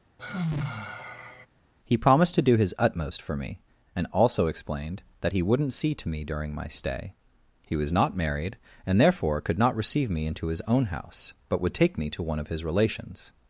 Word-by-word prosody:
He 120 - +2
promised 170 +9 +6
to 170 - +5
do 125 -3 +6
his 105 -5 +2
utmost - - 0
for - - -6
me, 70 -3 -8 0.4
and - - -2
also - - +4
explained 80 +3 -6 0.2
that - - -1
he 95 -3 +1
wouldn't 125 - +2
see 155 +4 +4
to - - -7
me 75 -1 -5
during 75 -1 -6
my - - -7
stay; - - -5 0.5
he 80 - -4
was 75 -1 -2
not - - +2
married, 75 -4 -3 0.3
and 95 +2 +4
therefore 80 - +4
could - - -3
not 125 +3 +4
receive 125 +5 +2
me 80 -3 -2
into 80 +1 -5
his 80 0 -3
own 125 +3 +3
house, 90 -7 -7 0.2
but 90 - -1
would 90 - -1
take 170 +1 +3
me 75 - -3
to 90 - -6
one 80 -2 -3
of 75 - -8
his 80 -1 -5
relations. 100 +7 -1
90 Hz, 190 wpm, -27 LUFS, 75-120 Hz, 0.5 s, promised